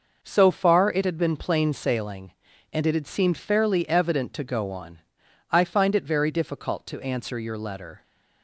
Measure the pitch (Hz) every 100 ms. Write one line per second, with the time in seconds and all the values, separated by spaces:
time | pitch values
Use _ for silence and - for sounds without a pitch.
0 | _ _ - - 190 - 175 170 202 180
1 | 185 160 165 151 - 160 156 143 143 117
2 | 104 98 95 _ _ _ _ 156 156 156
3 | 147 - 185 170 - 208 220 185 - 175
4 | 170 151 123 - 127 123 98 92 85 87
5 | _ _ _ _ _ 170 180 208 196 196
6 | 147 151 151 160 156 135 - 104 - 117
7 | 135 127 - 120 113 110 107 98 87 104
8 | _ _ _ _